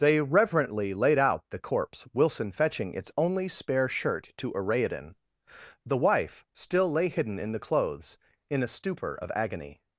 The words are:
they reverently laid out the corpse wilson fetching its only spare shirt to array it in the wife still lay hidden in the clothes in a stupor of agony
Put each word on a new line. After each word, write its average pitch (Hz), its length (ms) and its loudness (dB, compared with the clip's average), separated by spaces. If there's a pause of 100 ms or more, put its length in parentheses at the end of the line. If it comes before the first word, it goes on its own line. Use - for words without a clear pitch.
they 151 180 6
reverently 143 760 2
laid 131 240 4
out 120 320 2
the 95 80 -8
corpse - 520 -4
wilson 120 400 0
fetching 123 440 -2
its - 220 -6
only 185 300 0
spare 131 400 -2
shirt - 500 -4
to 127 180 -4
array 101 260 2
it 107 100 0
in 73 220 -8 (720)
the 131 120 0
wife 147 560 0
still 180 360 0
lay 165 200 0
hidden 113 280 -2
in 107 140 -4
the 110 80 -4
clothes 85 580 -2 (300)
in 135 160 0
a 117 40 -2
stupor 90 480 -6
of 87 200 -8
agony 92 460 -6 (160)